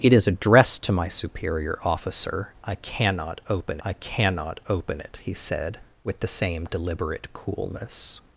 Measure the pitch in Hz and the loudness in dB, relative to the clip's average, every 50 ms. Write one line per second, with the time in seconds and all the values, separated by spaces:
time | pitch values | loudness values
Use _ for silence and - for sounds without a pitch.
0 | - 127 123 117 - 104 92 - - 107 110 127 123 - - - - - 101 90 | 8 8 8 8 6 4 2 2 4 6 8 8 8 6 2 0 0 0 0 0
1 | 85 85 - - - 80 - - - 92 82 80 76 78 85 - - 87 82 80 | 0 2 0 0 0 -2 -8 -6 -4 -2 -2 -2 -2 -4 -6 -2 -2 -2 -2 -2
2 | - - - - - - - 90 101 - - - - - 98 - - - - - | -2 2 4 4 4 4 0 -6 -6 -8 -12 -12 -8 -8 -8 -8 -8 -12 -2 0
3 | 117 101 95 87 78 82 - - _ - 107 90 - - - 78 - 98 - - | 0 2 2 0 -6 -8 -10 -12 _ -2 -2 -2 -2 -6 -8 -6 -6 -8 -8 -8
4 | - - - - 110 95 92 82 78 80 - - _ - 104 87 - - - 73 | -10 -8 -2 2 2 2 2 0 -4 -6 -8 -10 _ -2 -2 -2 -2 -4 -8 -8
5 | - - - - - 95 95 - - - 104 78 76 85 98 - - - _ _ | -8 -14 -16 -12 -10 -6 -2 0 0 0 0 0 -4 -6 -8 -10 -18 -20 _ _
6 | _ 107 - - - - - - 107 92 85 80 80 - - 85 85 87 82 80 | _ -8 -6 -4 0 2 2 2 2 0 -4 -6 -6 -6 -6 -6 -4 -4 -4 -4
7 | 85 78 78 - - - - - - - - - - - - - - 120 - - | -4 -6 -6 -8 -12 -16 -16 -10 -8 -8 -6 -6 -6 -8 -8 -10 -10 -10 -8 -6
8 | - - - - _ _ _ | -4 -6 -6 -8 _ _ _